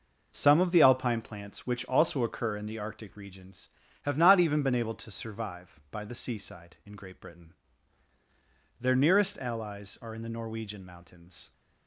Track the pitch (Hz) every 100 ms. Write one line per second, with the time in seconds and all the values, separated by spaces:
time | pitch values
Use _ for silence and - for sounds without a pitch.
0 | _ _ _ - 143 151 180 170 139 127
1 | 123 117 - 104 101 - - 123 - 131
2 | 165 139 117 - 117 104 104 110 107 110
3 | 104 - 101 92 92 95 - _ _ _
4 | - 135 170 196 165 151 131 123 110 110
5 | - - 113 101 107 87 92 - _ 107
6 | 107 120 - 110 - 90 87 - - 104
7 | 95 90 95 85 82 _ _ _ _ _
8 | _ _ _ _ _ _ _ _ 127 127
9 | 147 196 196 - 127 113 107 101 101 -
10 | 117 113 113 113 113 113 107 101 92 87
11 | 90 87 85 - - _ _ _